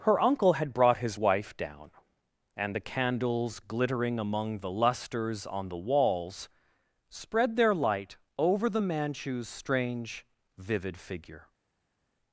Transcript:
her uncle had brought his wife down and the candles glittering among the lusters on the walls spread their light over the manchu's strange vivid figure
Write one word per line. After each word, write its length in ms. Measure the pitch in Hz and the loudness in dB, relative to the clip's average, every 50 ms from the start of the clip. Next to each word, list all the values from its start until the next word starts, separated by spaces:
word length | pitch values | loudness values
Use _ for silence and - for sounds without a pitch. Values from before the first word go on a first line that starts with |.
her 180 | - 220 208 - | 6 4 4 6
uncle 340 | 180 247 285 - 202 185 160 | 4 2 4 6 6 4 6
had 200 | 139 156 139 113 | 4 -2 -4 4
brought 240 | 127 123 123 120 | 6 6 6 6
his 220 | - 123 113 98 | 4 0 -4 -2
wife 400 | 101 107 101 95 101 101 - - | 2 4 4 4 2 0 -8 -8
down 340 | - 87 76 76 73 76 73 _ - _ _ _ _ _ _ _ _ _ _ _ | -8 -8 -8 -8 -16 -20 -20 _ -20 _ _ _ _ _ _ _ _ _ _ _
and 220 | - 104 104 98 | -6 -4 -4 -4
the 60 | 104 | -6
candles 760 | - - - 131 127 123 123 117 127 123 120 117 120 117 104 - | -8 -4 -2 -2 0 0 0 0 0 0 0 0 -2 -4 -6 -12
glittering 600 | - - 113 117 127 123 131 117 120 120 120 113 | -12 -8 -2 -2 0 0 0 -2 -2 -2 -2 -2
among 400 | 107 104 104 107 107 110 110 101 | -2 -2 -2 -2 -2 -2 -6 -6
the 100 | 95 92 | -6 -6
lusters 800 | 92 107 117 120 123 - - - - 120 113 113 113 101 - | 0 2 2 2 2 0 -10 -8 -6 -4 -4 -4 -6 -6 -8
on 220 | - 95 98 95 92 | -6 -6 -6 -6 -6
the 80 | 87 | -8
walls 720 | 87 90 110 135 143 135 110 95 87 85 87 98 - - - _ _ _ _ _ _ _ _ _ _ _ _ | -8 -4 0 2 4 4 2 2 0 -4 -8 -10 -14 -16 -18 _ _ _ _ _ _ _ _ _ _ _ _
spread 480 | - - - _ - 220 240 240 226 | -18 -18 -12 _ 0 0 0 2 2
their 160 | 233 233 220 202 | 2 4 4 4
light 440 | 165 135 110 101 98 101 - - - _ _ _ | 4 2 2 2 0 -4 -10 -16 -20 _ _ _
over 320 | - 151 175 190 202 214 233 | 0 2 2 2 2 0 0
the 120 | 190 220 | 0 0
manchu's 680 | 202 185 165 151 151 147 143 - - 139 127 120 117 | 0 0 0 -2 -2 -2 -4 -6 -6 -4 -4 -4 -6
strange 800 | - - - - - 135 127 123 123 123 120 117 113 - - - _ _ _ _ _ _ | -8 -12 -12 -2 0 0 0 0 0 -4 -6 -8 -8 -12 -14 -16 _ _ _ _ _ _
vivid 400 | - 95 98 113 98 87 95 85 | -16 -4 -2 -2 -2 -2 -6 -8
figure 500 | 87 - - 95 85 80 - 80 78 - _ _ _ _ _ _ _ _ _ _ _ _ _ _ _ _ _ | -8 -10 -10 -10 -10 -10 -14 -20 -20 -20 _ _ _ _ _ _ _ _ _ _ _ _ _ _ _ _ _